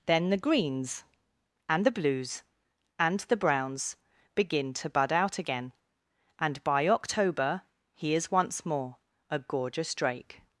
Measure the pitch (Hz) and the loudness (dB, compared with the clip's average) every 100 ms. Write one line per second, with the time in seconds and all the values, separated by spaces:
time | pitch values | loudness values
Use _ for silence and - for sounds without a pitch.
0 | - 165 180 196 285 302 156 131 127 - | 2 2 2 0 2 2 2 -4 -6 -10
1 | - _ _ _ _ _ - 160 208 226 | -14 _ _ _ _ _ -2 2 2 2
2 | 147 131 127 - _ _ _ _ _ - | 0 0 -6 -12 _ _ _ _ _ 0
3 | 165 196 - 220 175 139 135 135 - - | 0 0 -2 2 4 2 0 -6 -8 -10
4 | _ _ _ - 185 151 135 131 156 143 | _ _ _ -2 0 0 -2 -4 -2 0
5 | 135 165 196 - 156 127 127 _ _ _ | 2 2 2 -2 -4 -6 -6 _ _ _
6 | _ _ _ _ 156 135 - 139 160 226 | _ _ _ _ -2 0 0 2 4 2
7 | - - 190 151 135 185 _ _ _ _ | 0 0 0 2 -2 -2 _ _ _ _
8 | 156 160 - 185 180 - 170 147 127 127 | -2 0 2 2 2 -4 -4 -2 -4 -12
9 | _ _ _ 147 127 139 127 156 160 - | _ _ _ -6 -4 -4 -2 -4 -6 -2
10 | 139 123 - - _ _ | -2 -2 -14 -20 _ _